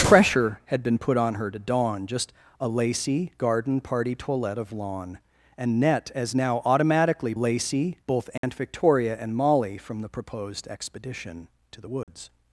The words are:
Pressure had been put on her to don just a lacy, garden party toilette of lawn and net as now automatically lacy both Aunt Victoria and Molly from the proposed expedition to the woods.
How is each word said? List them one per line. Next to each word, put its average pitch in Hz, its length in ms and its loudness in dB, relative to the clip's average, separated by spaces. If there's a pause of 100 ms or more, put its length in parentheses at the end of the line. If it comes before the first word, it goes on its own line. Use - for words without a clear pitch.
Pressure 131 600 6
had 127 180 -2
been 117 140 2
put 131 180 0
on 117 200 2
her 104 140 -4
to 104 100 -10
don 110 460 -2
just 120 280 -6 (260)
a 131 80 -2
lacy, 120 720 0
garden 120 420 0
party 123 340 -2
toilette 120 440 -4
of 110 160 -8
lawn 95 460 -8 (380)
and 120 220 0
net 143 340 2
as 123 220 -4
now 127 300 0
automatically 156 680 2
lacy 120 720 0
both 123 280 0
Aunt - 200 -4
Victoria 127 640 2
and 113 180 -4
Molly 127 420 2
from 110 240 -8
the 110 60 -8
proposed 101 600 -10
expedition 104 800 -12 (240)
to - 80 -20
the 101 80 -14
woods. 123 440 -8 (240)